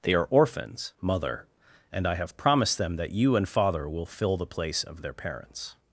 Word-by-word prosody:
They 90 - +3
are 85 -1 +4
orphans, - - +2
mother, 95 -4 -2 0.4
and 95 -1 -2
I 85 - +1
have 85 -1 -6
promised 145 -1 +4
them 90 -4 -2
that 85 0 -5
you 120 +7 +4
and 100 -3 +2
father 85 -6 +1
will 85 +2 -5
fill 95 +1 -1
the 90 - -4
place 80 -3 -2
of - - -15
their - - -7
parents." - - -9
90 Hz, 200 wpm, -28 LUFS, 85-100 Hz, 0.4 s, are